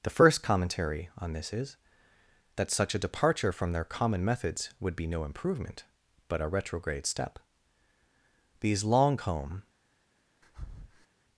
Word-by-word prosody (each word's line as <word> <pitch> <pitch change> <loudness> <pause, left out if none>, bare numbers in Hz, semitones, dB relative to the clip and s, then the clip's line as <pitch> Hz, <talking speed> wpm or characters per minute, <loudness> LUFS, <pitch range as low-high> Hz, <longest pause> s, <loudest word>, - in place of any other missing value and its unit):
The - - -2
first 165 -1 +8
commentary 90 -4 -1
on 85 -2 -6
this 80 +4 -7
is, 130 +5 -5 0.8
that - - -1
such - - +3
a - - -1
departure - - +2
from 90 -2 -3
their 85 -1 -2
common 110 -6 -1
methods 120 +3 -1
would 95 -3 -3
be 85 0 -5
no 80 -1 -3
improvement, 75 -1 -5 0.4
but 85 -2 -2
a 75 - -1
retrograde 85 -5 -3
step. - - -3 1.2
These 105 -1 +1
long 130 +6 +6
comb 85 - -5
90 Hz, 130 wpm, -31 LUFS, 80-110 Hz, 1.2 s, first